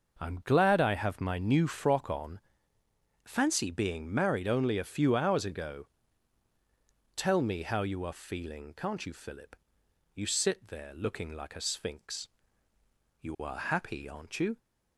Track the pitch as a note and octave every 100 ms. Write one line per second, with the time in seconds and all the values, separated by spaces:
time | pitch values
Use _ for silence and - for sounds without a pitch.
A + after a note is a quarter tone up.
0 | _ - E2+ F2+ - C#3+ G3 G3 B2 G2
1 | G#2+ - F#2 F2+ G2 C#3+ E3 - C#3+ C#3
2 | - D2 D2+ F2+ _ _ _ _ _ _
3 | _ _ - - C#4+ - F#2+ F2 G2 E2
4 | D#2+ G#2+ F#3+ B2 F#2 B2 B2+ G2+ F2+ -
5 | C#3+ A#2+ E3+ F3+ G2+ F2 D#2 C#2+ C#2+ _
6 | _ _ _ _ _ _ _ _ _ _
7 | _ - F#3 F#3+ A#2 F2+ E2 A2 G2 F#2+
8 | F2 - - F2+ E2 D2+ D2 D2+ F#3 G#3+
9 | F2+ E2 - C#2 C2+ - _ _ _ _
10 | _ - G#2 - G3 - - D#2 C#2+ D2
11 | G#2 - E2 D#2 D2 - - - E2+ D2
12 | - - - _ _ _ _ _ _ _
13 | _ _ - D#2 D2 C2 - E3 - C#2+
14 | C#2 D2+ D#2 - F#3 A3+ _ _ _